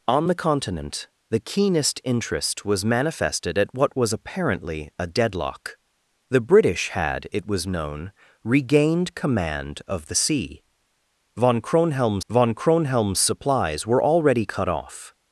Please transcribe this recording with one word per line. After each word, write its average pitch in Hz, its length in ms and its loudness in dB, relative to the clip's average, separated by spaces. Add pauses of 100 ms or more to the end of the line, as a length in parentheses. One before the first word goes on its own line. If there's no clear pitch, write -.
On 151 220 2
the 180 60 2
Continent 110 720 -4 (220)
the 110 100 0
keenest 185 640 0
interest 113 640 -4
was 98 180 0
manifested 113 720 -2
at 101 160 0
what 131 240 0
was 120 160 2
apparently 82 880 -4
a 90 80 -2
deadlock. 90 720 -4 (520)
The 131 100 4
British 127 500 4
had, 71 420 -4
it 101 140 -4
was 95 220 -2
known, 80 440 -4 (320)
regained 147 720 2
command 78 760 -2
of 82 180 -6
the 87 100 -8
sea. - 480 -2 (720)
Von 117 260 4
Kronhelm's 131 680 0
von 117 260 4
Kronhelm's 131 640 0
supplies 104 680 -2
were 120 160 2
already 143 440 4
cut 92 240 -2
off. - 440 -6 (180)